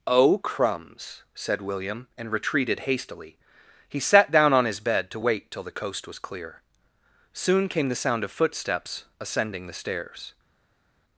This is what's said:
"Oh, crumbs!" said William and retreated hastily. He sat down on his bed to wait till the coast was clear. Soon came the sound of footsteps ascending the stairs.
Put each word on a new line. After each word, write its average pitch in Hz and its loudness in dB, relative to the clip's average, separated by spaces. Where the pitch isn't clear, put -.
"Oh, 135 6
crumbs!" - -4
said 104 -4
William 98 -6
and 113 -8
retreated 113 -2
hastily. 87 -6
He 147 -6
sat 196 6
down 151 6
on 127 6
his 104 -2
bed 107 0
to 113 -8
wait 110 -2
till 98 -10
the 90 -10
coast - -8
was 87 -14
clear. 85 -12
Soon 190 2
came 147 0
the 123 -2
sound 117 0
of 98 -6
footsteps - -4
ascending 101 -4
the 90 -12
stairs. - -8